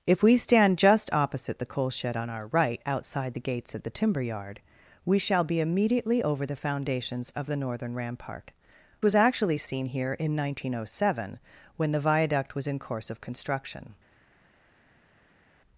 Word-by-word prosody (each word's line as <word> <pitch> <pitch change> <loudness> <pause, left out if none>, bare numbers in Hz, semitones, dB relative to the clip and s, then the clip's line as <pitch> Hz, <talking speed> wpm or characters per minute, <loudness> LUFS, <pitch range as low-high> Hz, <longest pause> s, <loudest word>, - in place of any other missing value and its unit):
If 180 +3 +3
we 225 +3 +9
stand 215 -7 +6
just 210 +3 +6
opposite 140 -3 0
the 125 - -5
coal 130 +1 -3
shed 125 -1 -3
on 115 0 -4
our 110 -2 -9
right 120 -2 0
outside 135 -1 -2
the - - -7
gates 120 -1 -5
of - - -10
the - - -6
timber 210 -10 0
yard, 105 -4 -8 0.4
we 195 +2 +2
shall 185 -3 +2
be 165 +1 -2
immediately 220 +8 +1
over 145 -1 -2
the 145 +1 -6
foundations 130 -3 -4
of 145 -1 -7
the 145 -1 -3
northern 120 -3 -6
rampart, 120 0 -9 0.5
was 210 0 +6
actually 210 -7 +4
seen 130 -2 0
here 130 0 -4
in 155 0 -3
nineteen 140 -3 -4
oh 115 -2 -6
seven 175 - 0 0.4
when 155 -2 -1
the 150 - 0
viaduct 155 -2 0
was 140 - -3
in 140 -1 -4
course 110 -5 -7
of 115 0 -10
construction. 135 -2 -5
140 Hz, 170 wpm, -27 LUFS, 125-170 Hz, 0.5 s, we